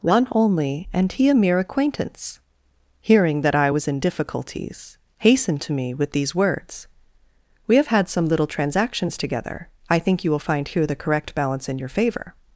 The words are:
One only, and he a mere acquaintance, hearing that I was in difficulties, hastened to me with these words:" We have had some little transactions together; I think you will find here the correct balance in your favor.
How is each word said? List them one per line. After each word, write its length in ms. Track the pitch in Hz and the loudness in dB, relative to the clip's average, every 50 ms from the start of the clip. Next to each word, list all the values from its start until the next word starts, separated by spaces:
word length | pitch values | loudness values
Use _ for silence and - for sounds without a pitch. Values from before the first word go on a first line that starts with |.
One 260 | - 160 185 233 254 - | 2 4 4 4 2 2
only, 580 | - 220 226 214 190 160 147 135 139 151 185 - | 2 2 2 4 2 2 0 -2 -4 -6 -8 -4
and 200 | - 180 185 185 | 0 0 0 0
he 180 | - - 262 277 | 2 2 4 4
a 60 | 285 | 6
mere 240 | 247 202 180 175 180 | 6 4 4 4 2
acquaintance, 800 | 190 - - 277 277 294 - - - - - - - - - _ _ _ _ _ _ _ _ _ _ _ _ _ | 0 -2 -2 0 0 0 -2 -4 -6 -6 -6 -10 -10 -10 -10 _ _ _ _ _ _ _ _ _ _ _ _ _
hearing 420 | _ - 220 214 185 160 147 147 135 | _ 4 6 6 6 2 0 2 0
that 100 | 151 143 | 2 2
I 160 | 147 143 143 | 4 2 2
was 180 | 143 151 - | 2 0 -2
in 140 | 151 139 139 | -2 -2 0
difficulties, 960 | 135 180 - - 151 - - 127 131 - - - - - - - - - - _ _ _ _ _ | -2 -2 -2 -2 -6 -4 -4 -8 -8 -8 -10 -10 -10 -10 -12 -14 -18 -20 -20 _ _ _ _ _
hastened 420 | - 214 262 254 - - 151 143 | 4 4 6 6 2 -2 -2 -4
to 120 | - - 147 | -2 -4 -4
me 200 | 135 127 123 123 | -2 -2 -4 -2
with 200 | 143 143 139 | -4 -4 -2
these 240 | - 147 139 135 - | -2 -4 -4 -2 0
words:" 500 | 175 202 190 147 - - - - - - - _ _ _ _ _ _ _ _ _ _ _ _ _ _ _ - | 0 0 0 0 -4 -8 -14 -18 -18 -18 -20 _ _ _ _ _ _ _ _ _ _ _ _ _ _ _ 4
We 60 | 220 | 4
have 140 | 269 302 - | 4 4 4
had 200 | 226 208 190 - | 2 2 2 0
some 200 | - 180 165 156 | 0 0 2 2
little 180 | 160 156 151 | 2 2 0
transactions 680 | 151 - - 143 147 147 185 220 254 - - 180 170 - | -2 -2 -4 -4 0 0 0 -2 -2 -4 -4 -4 -4 -4
together; 540 | - - 135 139 113 - - - - 170 - _ _ _ - | -6 -6 -6 -6 -6 -6 -8 -12 -12 -14 -18 _ _ _ 0
I 80 | 170 170 | 0 0
think 240 | 165 196 185 175 | 2 0 0 0
you 80 | - 165 | 0 -2
will 80 | 151 147 | -2 -2
find 300 | - - 156 143 143 - | 0 -2 -2 -2 -2 -4
here 180 | - 175 156 | -2 -2 -2
the 80 | 151 - | -2 -2
correct 400 | - - 156 151 151 - - - | -6 -2 -2 -2 -2 -2 -4 -4
balance 340 | 151 143 131 135 131 - - | -2 -2 -2 -2 -4 -6 -6
in 120 | 135 135 | -6 -6
your 100 | 135 127 | -8 -4
favor. 460 | - 196 226 240 - - - - - _ _ _ _ | -2 0 0 0 -2 -4 -12 -12 -18 _ _ _ _